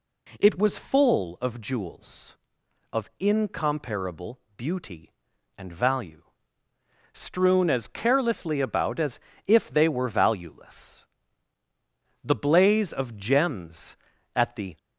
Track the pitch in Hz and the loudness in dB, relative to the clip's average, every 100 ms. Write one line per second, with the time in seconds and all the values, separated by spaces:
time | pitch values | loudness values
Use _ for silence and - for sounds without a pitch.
0 | _ _ - - 208 - 202 - - 277 | _ _ -20 2 2 4 -2 -2 0 4
1 | 277 135 87 87 123 117 110 127 90 - | 4 2 -2 -4 -6 -6 -6 -4 -4 -10
2 | - - - _ _ _ _ _ _ 113 | -18 -16 -18 _ _ _ _ _ _ -6
3 | - _ 196 214 214 - 151 151 - 104 | -6 _ 0 0 -2 -2 -2 -2 -4 -4
4 | 92 80 90 127 _ - 123 185 - 82 | -4 -6 -12 -12 _ -8 -6 -6 -8 -14
5 | 80 _ _ _ _ - 95 85 123 135 | -16 _ _ _ _ -14 -14 -2 0 0
6 | 92 76 _ _ _ _ _ _ _ _ | -6 -14 _ _ _ _ _ _ _ _
7 | _ - - - 185 185 180 127 - - | _ -12 -8 2 4 4 2 0 -2 -4
8 | 233 269 233 - 165 147 131 98 85 127 | 0 2 0 -4 -4 -2 0 0 -2 -2
9 | 147 - _ _ - 220 - 151 160 127 | -4 -6 _ _ 2 2 4 2 2 2
10 | 123 101 98 101 85 - - - - - | 0 4 4 2 -6 -14 -20 -20 -18 -20
11 | _ _ _ _ _ _ _ _ _ _ | _ _ _ _ _ _ _ _ _ _
12 | _ _ 120 107 143 165 190 214 196 - | _ _ -2 0 4 6 6 2 -2 -4
13 | 127 107 98 135 170 107 85 82 - - | -6 -6 2 2 2 -4 -10 -14 -18 -20
14 | _ _ _ 123 120 - 95 80 _ | _ _ _ -2 0 -2 -10 -10 _